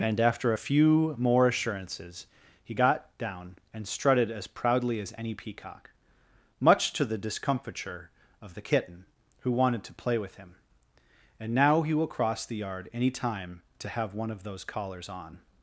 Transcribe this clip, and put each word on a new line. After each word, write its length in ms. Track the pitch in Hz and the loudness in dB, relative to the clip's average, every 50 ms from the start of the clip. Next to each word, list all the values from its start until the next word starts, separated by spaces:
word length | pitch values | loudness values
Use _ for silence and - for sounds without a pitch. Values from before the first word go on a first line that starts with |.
| 107 | 0
and 160 | 113 110 98 | 0 2 4
after 340 | 113 117 113 - - 120 | 4 4 4 4 0 0
a 60 | 110 | 0
few 580 | - - - 139 147 151 156 156 160 160 156 151 - | 0 0 2 4 6 6 8 6 4 4 0 0 0
more 280 | 123 123 120 123 127 | 4 4 6 6 6
assurances 800 | 123 117 - - 117 104 95 95 87 - - 90 87 85 - - _ _ _ _ - _ _ | 4 4 0 -4 -4 -4 -6 -8 -10 -12 -12 -12 -14 -14 -16 -18 _ _ _ _ -20 _ _
he 120 | _ - | _ -8
got 440 | 113 113 127 131 151 - - _ _ - | 2 4 4 4 4 2 -4 _ _ -8
down 380 | 120 104 95 90 90 90 90 - _ _ | -6 -6 -6 -8 -12 -14 -16 -20 _ _
and 140 | - 110 107 | -12 -12 -10
strutted 440 | - - - - 143 131 123 117 104 | -8 -10 0 2 4 4 4 2 0
as 160 | 113 107 - | -2 -10 -12
proudly 540 | - _ - - 120 123 127 123 120 117 107 | -14 _ -2 2 2 2 2 2 0 -2 -4
as 140 | 101 92 - | -6 -8 -8
any 180 | - 117 113 | -8 -6 -6
peacock; 580 | 107 - - 113 101 - - 95 - - _ - _ _ _ _ _ _ _ _ _ _ _ _ _ _ | -6 -8 -10 -12 -12 -12 -14 -16 -16 -16 _ -20 _ _ _ _ _ _ _ _ _ _ _ _ _ _
much 320 | 127 151 196 196 - - - | 6 6 6 6 4 -6 0
to 100 | - 147 | -2 -2
the 140 | 107 110 104 | 0 0 -4
discomfiture 920 | 104 110 - - - - 139 123 - - 90 - - 98 90 85 82 - _ _ _ _ _ _ | -4 -6 -6 -4 -2 -2 -2 -2 -4 -8 -10 -10 -10 -10 -10 -12 -14 -18 _ _ _ _ _ _
of 120 | 107 98 87 | -18 -14 -14
the 80 | 104 | -14
kitten, 420 | - - 151 131 - - 87 87 92 _ _ _ _ _ _ _ | -2 2 2 2 2 -2 -16 -20 -20 _ _ _ _ _ _ _
who 120 | _ 127 | _ -2
wanted 320 | 120 123 127 127 120 107 - | 2 2 2 2 2 -2 -6
to 80 | - | -12
play 260 | - - - 127 120 113 | -18 -6 -2 -2 -2 -2
with 180 | 101 92 - | -2 -6 -12
him. 200 | - 98 90 87 _ _ _ _ _ _ _ _ _ _ _ _ _ _ _ _ _ | -18 -20 -20 -20 _ _ _ _ _ _ _ _ _ _ _ _ _ _ _ _ _
And 160 | 110 110 117 | -6 0 2
now 280 | 127 139 147 151 165 | 4 6 6 6 4
he 120 | 156 156 156 | 2 0 0
will 140 | 151 160 156 | 0 0 -2
cross 380 | - - 120 110 113 - - | 0 0 0 0 0 -4 -6
the 100 | - 117 | -8 -6
yard 320 | 104 104 98 95 92 92 - - | -6 -6 -6 -8 -8 -10 -10 -4
any 160 | 120 123 127 | 0 0 0
time 500 | 127 - - 120 110 98 92 87 90 87 _ _ _ _ | 0 0 -4 -4 -4 -4 -8 -10 -12 -16 _ _ _ _
to 80 | - 101 | -12 -6
have 260 | - 120 113 104 98 | -4 -4 -4 -4 -4
one 160 | 107 113 110 | -6 -4 -4
of 140 | 110 95 90 | -6 -8 -8
those 200 | 104 98 92 - | -10 -10 -8 -10
collars 460 | - - 110 101 98 92 90 90 - | -8 -8 -6 -6 -6 -8 -10 -12 -10
on. 300 | 95 92 82 82 80 - _ _ _ _ | -10 -10 -12 -12 -16 -20 _ _ _ _